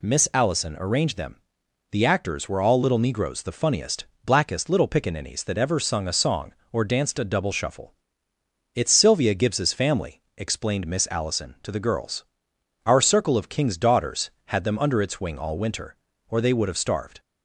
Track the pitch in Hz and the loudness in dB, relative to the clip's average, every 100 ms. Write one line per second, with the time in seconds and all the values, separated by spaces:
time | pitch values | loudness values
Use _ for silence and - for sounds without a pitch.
0 | 101 143 - 131 113 85 80 76 95 127 | 2 2 2 2 2 0 -6 -6 -2 0
1 | 156 - 71 - _ _ _ _ _ 104 | 0 -2 -10 -12 _ _ _ _ _ 0
2 | 120 190 95 73 - 95 101 127 127 120 | 2 2 -2 -6 -4 0 4 4 4 2
3 | 123 113 76 62 - - 160 101 65 - | 0 0 -4 -4 -10 -2 -2 -2 -4 -10
4 | - _ - 135 151 85 - 185 127 156 | -10 _ 2 2 2 -6 -2 0 2 0
5 | 98 80 67 67 - 92 135 160 - 110 | -2 -6 -8 -10 -4 -2 0 0 -2 -4
6 | 92 - 143 87 71 _ _ 117 104 123 | -2 -2 0 -2 -6 _ _ -4 0 0
7 | 147 - 107 101 98 - 78 - - _ | -2 -4 -2 -2 -2 -4 -6 -10 -20 _
8 | _ _ _ _ _ _ _ 120 120 - | _ _ _ _ _ _ _ -4 2 6
9 | 214 202 117 95 120 - 90 - 135 131 | 6 6 4 4 2 2 -4 0 0 0
10 | 67 - _ - 101 - 110 101 85 92 | -2 -14 _ -14 -8 -4 -2 -2 -2 -4
11 | - 87 80 - 69 - - 101 113 82 | -2 -4 -4 -6 -8 -14 -8 -4 -2 -2
12 | - - _ _ _ _ _ _ 110 127 | -4 -12 _ _ _ _ _ _ 4 6
13 | - 208 165 120 - - 139 85 117 120 | 6 2 2 0 0 -2 -2 2 4 4
14 | 71 - - _ - 98 101 107 147 120 | 2 -6 -8 _ -4 -2 -2 0 0 2
15 | 101 - 90 69 78 80 110 - - _ | 0 -4 -6 -6 -6 -4 -4 -6 -12 _
16 | _ _ _ 117 120 123 98 85 - 82 | _ _ _ 0 2 2 0 -2 -2 -4
17 | 58 - _ _ | -4 -20 _ _